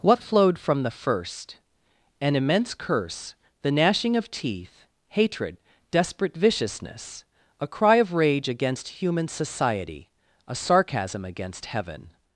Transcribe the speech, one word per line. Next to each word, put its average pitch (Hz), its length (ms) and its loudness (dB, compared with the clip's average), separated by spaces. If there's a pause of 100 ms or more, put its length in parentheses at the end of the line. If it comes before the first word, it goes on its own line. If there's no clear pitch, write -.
What 214 180 6
flowed 196 380 4
from 139 240 0
the 123 80 -2
first? - 680 -4 (600)
An 143 160 0
immense 151 380 0
curse, - 640 -6 (260)
the 143 100 0
gnashing 185 440 2
of 233 160 -2
teeth, 95 540 -8 (240)
hatred, 117 480 -2 (340)
desperate 175 440 0
viciousness, - 880 -2 (360)
a 147 80 -4
cry 214 300 6
of 202 160 2
rage 147 360 2
against 127 380 -2
human 170 400 -2
society, 98 840 -4 (380)
a 120 80 -8
sarcasm 110 680 2
against 92 440 -10
heaven. 87 420 -8 (260)